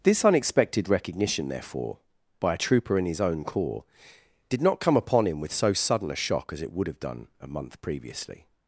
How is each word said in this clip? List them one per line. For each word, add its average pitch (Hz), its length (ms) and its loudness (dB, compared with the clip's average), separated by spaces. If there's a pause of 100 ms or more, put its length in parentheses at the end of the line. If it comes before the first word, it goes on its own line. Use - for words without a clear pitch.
This 208 220 4
unexpected 123 640 4
recognition, 92 600 0
therefore, 64 500 -8 (400)
by 85 160 2
a - 20 -10
trooper 107 420 2
in 90 80 0
his 85 160 -2
own 82 220 0
corps, 67 420 -4 (640)
did 127 120 -2
not 190 200 2
come 156 160 4
upon 113 300 4
him 76 140 -2
with 80 120 -6
so 104 200 2
sudden 98 380 0
a 69 40 -6
shock - 380 -4
as 76 80 -10
it 82 120 -8
would 90 140 -2
have 73 120 -8
done 60 280 -10 (140)
a 65 60 -14
month 69 340 -10
previously. 60 640 -10 (220)